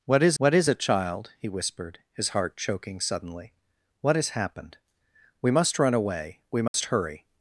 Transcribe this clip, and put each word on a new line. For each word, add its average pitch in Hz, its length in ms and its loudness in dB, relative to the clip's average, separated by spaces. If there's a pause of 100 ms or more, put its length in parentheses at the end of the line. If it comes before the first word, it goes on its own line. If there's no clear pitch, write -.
"What 139 180 6
is 165 160 4
what 143 180 4
is 165 160 6
it, 123 100 0
child?" 95 580 -2
he 110 120 -8
whispered, 90 500 -8 (140)
his - 160 -4
heart 90 260 -2
choking 95 460 -6
suddenly. 87 500 -6 (480)
"What 151 160 2
has 156 140 -2
happened?" 76 480 -8 (640)
"We 123 100 4
must 165 260 2
run 131 160 4
away! 92 460 -4 (100)
We 117 120 0
must - 240 -4
hurry!" 82 400 -4 (160)